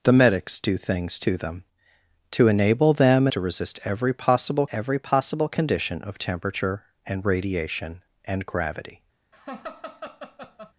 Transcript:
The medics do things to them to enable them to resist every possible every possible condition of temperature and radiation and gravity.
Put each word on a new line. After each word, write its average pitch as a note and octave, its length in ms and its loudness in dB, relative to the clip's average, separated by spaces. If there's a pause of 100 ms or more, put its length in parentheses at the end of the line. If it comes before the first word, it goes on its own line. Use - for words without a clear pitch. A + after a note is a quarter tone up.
The B2 100 6
medics A#2+ 440 4
do F#2+ 200 -2
things F2+ 420 -2
to F#2+ 180 0
them F2 260 -8 (680)
to B2 160 6
enable A2 460 4
them C3 360 4
to G#2+ 120 -2
resist - 440 -2
every A#2 300 -2
possible C#3+ 580 2
every C3 280 -4
possible - 460 -2
condition A2+ 560 -2
of - 160 -12
temperature F#2+ 640 -4 (240)
and F#2+ 180 -6
radiation F2+ 800 -4 (220)
and F#2+ 200 -4
gravity. - 580 -8 (1800)